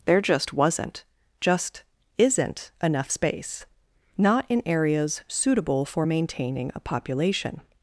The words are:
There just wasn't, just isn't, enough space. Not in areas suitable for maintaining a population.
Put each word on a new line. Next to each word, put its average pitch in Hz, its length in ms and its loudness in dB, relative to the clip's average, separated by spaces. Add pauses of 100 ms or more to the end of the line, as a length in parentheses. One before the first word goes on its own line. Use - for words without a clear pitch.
There 180 160 4
just 165 320 0
wasn't, 143 500 0 (360)
just - 440 0 (340)
isn't, - 540 2 (100)
enough 151 300 0
space. - 560 -4 (520)
Not 208 320 4
in 240 160 0
areas 151 600 0
suitable 160 580 0
for 160 200 -2
maintaining 143 720 -2
a - 60 -12
population. 147 840 -4 (180)